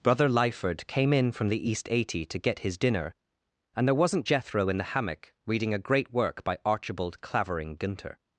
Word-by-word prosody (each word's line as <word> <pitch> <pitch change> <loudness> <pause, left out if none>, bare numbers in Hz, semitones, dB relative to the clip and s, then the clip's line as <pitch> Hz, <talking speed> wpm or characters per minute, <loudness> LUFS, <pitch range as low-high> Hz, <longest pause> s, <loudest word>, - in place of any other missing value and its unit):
Brother 130 +4 +6
Lyford 120 - +1
came 135 +1 +3
in 130 -3 +4
from 110 -3 -1
the 110 +2 -1
East 110 - -3
Eighty 115 -8 0
to - - -6
get - - 0
his 95 -2 -3
Dinner, 110 -2 0 0.6
and 125 +3 +2
there 135 - +6
wasn't 175 +3 +3
Jethro 110 -9 +1
in 95 - -1
the 95 - -1
Hammock 75 - -4
reading 110 -1 0
a - - 0
Great 135 +6 +1
Work 120 -1 -1
by - - -1
Archibald 95 -4 -2
Clavering 80 -4 -3
Gunter. 95 +4 -7
110 Hz, 195 wpm, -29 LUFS, 95-125 Hz, 0.6 s, Brother